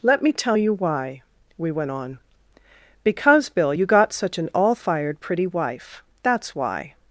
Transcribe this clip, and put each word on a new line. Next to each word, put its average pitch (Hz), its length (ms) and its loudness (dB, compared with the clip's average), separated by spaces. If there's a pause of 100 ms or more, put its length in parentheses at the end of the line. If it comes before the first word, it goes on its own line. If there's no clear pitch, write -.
"Let 262 200 4
me 302 80 4
tell 226 260 0
you 214 160 2
why," 143 520 -4 (340)
we 165 140 -4
went 147 180 -4
on. 131 300 -8 (840)
"Because, 285 460 4
Bill, 147 240 0
you 175 160 0
got 208 260 4
such - 240 -6
an 165 160 -6
all 214 220 2
fired 151 460 -4
pretty 185 260 -4
wife, 151 560 -8 (180)
that's 240 340 -4
why. 113 380 -6 (180)